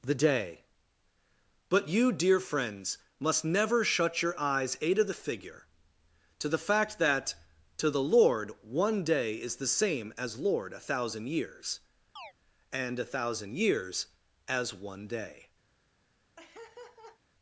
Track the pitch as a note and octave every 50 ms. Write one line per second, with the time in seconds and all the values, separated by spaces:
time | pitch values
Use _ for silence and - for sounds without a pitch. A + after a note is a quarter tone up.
0 | - B2+ D3 B2 C#3+ D3 C3+ A#2+ G2+ F2 D#2+ - _ _ _ _ _ _ _ _
1 | _ _ _ _ _ _ _ _ _ _ _ _ _ _ F3+ G3 G3 D3 E3+ A3
2 | B3 B3+ G3+ C3+ E3+ F#3 F#3+ F3+ - - - C#3+ B2 A2 G#2 G2 F#2+ - - -
3 | _ _ _ _ C3+ D#3 D3 - - D#3+ E3+ G3+ G#3+ G#3 A#3 A#3 G#3+ - - -
4 | E3+ E3+ E3+ - E3+ E3+ F3 - D3 C#3+ C3+ C3+ C3+ B2 - - D3+ D#3+ F#3+ G3+
5 | G#3+ - - - - D3 B2 G2 - F2 - - - _ _ _ _ _ _ _
6 | _ _ _ _ _ _ _ _ - D3 D#3 D3+ - - G#3 G#3+ G#3+ G#3+ - -
7 | E3 D3 C#3 C3+ C3+ - - - - _ - - - _ _ - - D#3 C3+ C#3
8 | C3+ D3+ G#3+ A#3+ G#3+ D#3+ B2 A2 G#2+ G2+ G#2 - - G#2+ A#2+ D#3 G3 A3 A3 G3+
9 | E3 D#3 D#3+ C#3+ A#2+ A2 A2 A#2 A#2 A#2+ - - C3+ B2+ - - G#3+ G3+ D#3+ B2
10 | G#2+ A2 - - B2+ A#2+ G#2+ A#2 D#3 G3+ F3 B2 F#2+ F#2+ G2+ G2 - - C#3+ C3
11 | A#2+ A2+ A2 A2 A2 C3 D#3+ D#3 A2+ D#2+ - - - - - - _ _ _ _
12 | _ _ _ - - D4+ _ _ _ _ _ _ _ _ - C3+ B2+ B2 B2 A#2+
13 | A#2 - - C3+ A#2+ A#2+ A#2 G2+ G#2 G2 A2+ E3+ A3+ G#3 D#3 A2 F#2 F#2 F2+ -
14 | - _ _ _ _ _ _ _ _ - C3 B2+ B2 A#2+ G#2+ F#2 G2+ G2+ F#2+ G2
15 | G#2 G2+ A#2 A2+ G#2 E2 C#2+ C#2+ - _ _ _ _ _ _ _ _ _ _ _
16 | _ _ _ _ _ _ _ E4 E4 - - A4+ A#4 G#4+ _ A#4+ A#4+ A#4+ _ A#4
17 | A4 G#4+ - _ _ _ _ _